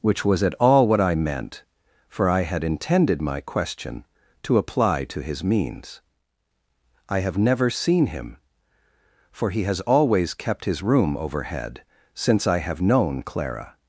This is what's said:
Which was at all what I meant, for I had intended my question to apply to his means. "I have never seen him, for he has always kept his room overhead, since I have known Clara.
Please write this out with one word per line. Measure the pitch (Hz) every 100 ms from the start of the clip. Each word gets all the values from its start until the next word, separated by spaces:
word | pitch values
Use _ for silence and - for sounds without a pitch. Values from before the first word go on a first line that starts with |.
Which | 110 101
was | 101 92
at | 95 -
all | 123 139 117
what | 107
I | 92
meant, | 82 78 69 52 - _ _ _ _ _
for | - 95
I | 92
had | 82 85
intended | 80 78 - 180 147 78
my | 73 71
question | - 107 80 - 67 58 - _ _ _
to | - 117
apply | - - 107 73
to | 65 -
his | 71 69
means. | 90 110 69 55 - - _ _ _ _ _ _ _ _ _ _ _
"I | 98
have | 95 87
never | 110 123 123
seen | - - 175 131
him, | 76 58 60 _ _ _ _ _ _ _ _ _
for | - 107
he | 101
has | 95 95
always | 104 135 143 101 85
kept | - - 104
his | - 78
room | 95 135 85 67
overhead, | 78 73 65 73 57 62 _ _ _
since | - - 110 107
I | 87
have | 78 78
known | 92 127 85 67
Clara. | - - 69 57 - _